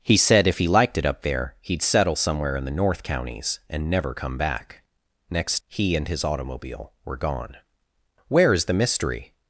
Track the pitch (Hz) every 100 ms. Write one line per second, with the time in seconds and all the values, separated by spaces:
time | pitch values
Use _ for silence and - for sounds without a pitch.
0 | - 107 - 110 92 - 85 101 120 85
1 | 71 67 78 67 64 - - 85 - 113
2 | 90 78 - 76 73 67 67 73 98 85
3 | - 67 62 60 - - _ 78 78 90
4 | 73 60 67 65 76 58 - - _ _
5 | _ _ _ 85 - - _ - 101 80
6 | 73 82 78 71 65 64 65 57 53 _
7 | - 67 78 65 58 - _ _ _ _
8 | _ _ _ 160 175 90 - 92 120 -
9 | 69 60 - _